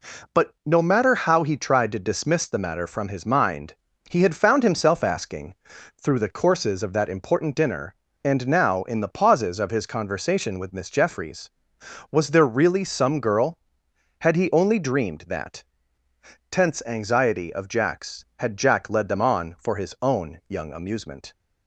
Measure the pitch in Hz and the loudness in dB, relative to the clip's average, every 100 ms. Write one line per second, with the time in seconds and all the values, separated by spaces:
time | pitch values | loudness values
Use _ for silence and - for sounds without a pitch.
0 | - - - 175 - _ 151 170 170 208 | -18 -18 -2 0 0 _ 2 2 4 4
1 | 262 247 - 165 151 147 - 131 113 110 | 4 2 4 2 2 -4 2 2 2 -2
2 | 98 101 147 165 - 110 90 82 87 - | -4 -4 0 -2 -2 -4 -4 -4 -6 -6
3 | 98 95 95 139 104 76 71 - _ _ | -8 -6 0 2 2 -2 -12 -18 _ _
4 | _ 175 190 156 208 277 233 165 156 170 | _ 2 2 4 4 4 2 4 2 2
5 | 104 82 - 80 73 - _ - - _ | -2 -2 -6 -10 -12 -18 _ -20 -20 _
6 | - 127 104 - 175 180 110 95 101 101 | 0 0 0 2 2 2 0 -2 -2 -2
7 | 104 95 - 170 156 143 151 82 69 _ | -2 -4 -2 -2 0 0 -2 -2 -10 _
8 | _ _ 139 139 123 165 131 92 98 113 | _ _ 0 0 2 2 2 0 -2 -4
9 | 101 - 208 180 98 90 98 113 - 117 | -4 2 4 4 2 -2 -2 -2 -4 -6
10 | 101 98 - 190 - 92 95 95 92 - | -4 -4 -2 -2 -2 -6 -6 -8 -4 0
11 | 165 - 80 - - _ _ _ - - | 0 -2 -10 -12 -20 _ _ _ -20 -20
12 | - 147 147 160 143 113 175 185 185 - | -2 0 4 4 4 4 2 2 -4 0
13 | 131 151 113 104 143 - _ _ _ _ | 0 2 0 2 0 -4 _ _ _ _
14 | _ _ 160 165 185 156 196 226 143 135 | _ _ 0 2 4 4 4 2 0 0
15 | 104 76 87 85 - - _ _ _ _ | -2 -6 -6 -6 -6 -14 _ _ _ _
16 | _ _ - - _ - 175 - 117 113 | _ _ -20 -20 _ 2 2 0 -6 -6
17 | 104 120 127 107 85 90 98 113 101 - | 0 2 2 0 -4 -8 -4 -2 -2 -4
18 | - - - _ 120 101 131 110 - 107 | -14 -16 -20 _ -6 0 2 2 0 -2
19 | 98 98 123 101 82 80 - 101 90 - | 0 0 2 0 -4 -8 -6 -4 -6 -4
20 | 131 120 80 - _ 95 78 76 90 110 | -2 -2 -4 -14 _ -8 -8 -8 -6 -6
21 | 78 69 - _ _ _ | -8 -14 -18 _ _ _